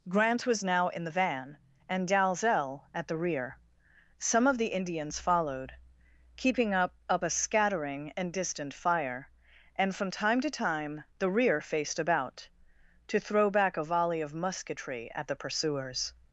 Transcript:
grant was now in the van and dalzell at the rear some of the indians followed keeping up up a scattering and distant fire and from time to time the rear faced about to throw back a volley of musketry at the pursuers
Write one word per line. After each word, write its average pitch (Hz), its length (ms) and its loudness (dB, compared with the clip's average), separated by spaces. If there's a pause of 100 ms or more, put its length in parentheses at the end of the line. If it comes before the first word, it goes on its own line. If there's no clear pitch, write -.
grant 220 380 4
was 226 160 2
now 180 240 2
in 170 160 -4
the 165 100 -6
van 147 460 -2 (280)
and 185 200 0
dalzell 185 840 2
at 170 160 -6
the 165 100 -4
rear 160 420 -2 (580)
some 240 300 2
of 277 100 2
the 226 160 0
indians 165 460 -4
followed 143 520 0 (640)
keeping 233 380 0
up 180 220 2 (120)
up 180 180 2
a 160 60 0
scattering 156 840 0
and 180 180 -4
distant 156 400 -4
fire 151 560 0 (460)
and 190 180 2
from 190 200 -2
time 220 300 2
to 302 80 0
time 151 520 -4 (160)
the 190 100 2
rear 202 320 4
faced - 380 -4
about 156 480 -2 (640)
to 208 100 0
throw 208 320 2
back 196 260 2
a 160 60 -2
volley 170 380 0
of 147 120 -6
musketry 151 760 -6
at 151 160 -6
the 139 80 -2
pursuers 135 800 -4 (200)